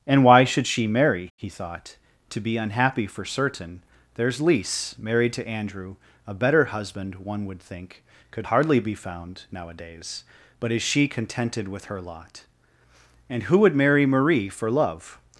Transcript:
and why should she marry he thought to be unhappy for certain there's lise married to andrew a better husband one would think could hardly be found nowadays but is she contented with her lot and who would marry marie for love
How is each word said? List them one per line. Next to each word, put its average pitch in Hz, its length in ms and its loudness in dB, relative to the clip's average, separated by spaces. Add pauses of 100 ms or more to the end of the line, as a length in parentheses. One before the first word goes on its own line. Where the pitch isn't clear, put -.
and 139 160 6
why 127 220 10
should 127 200 0
she 113 220 -2
marry 107 480 0
he - 120 -12
thought 85 500 -12 (340)
to - 80 -6
be 113 180 -4
unhappy 113 480 0
for 98 180 -12
certain 92 580 -6 (340)
there's 120 260 -2
lise 151 560 0
married 117 360 0
to 110 140 -8
andrew 98 500 -8 (280)
a 104 80 -10
better 131 320 2
husband 98 520 -8
one 101 280 -8
would 95 160 -12
think 90 420 -16 (280)
could 110 160 -10
hardly 139 340 2
be 107 160 -2
found 87 560 -12
nowadays 85 720 -14 (380)
but 117 100 -4
is 113 120 0
she 143 260 2
contented 117 580 -6
with 95 200 -12
her 98 160 -10
lot 82 420 -18 (880)
and 120 140 -4
who 175 160 2
would 196 140 6
marry 143 300 4
marie 135 460 2
for 113 200 -4
love 113 480 -4 (220)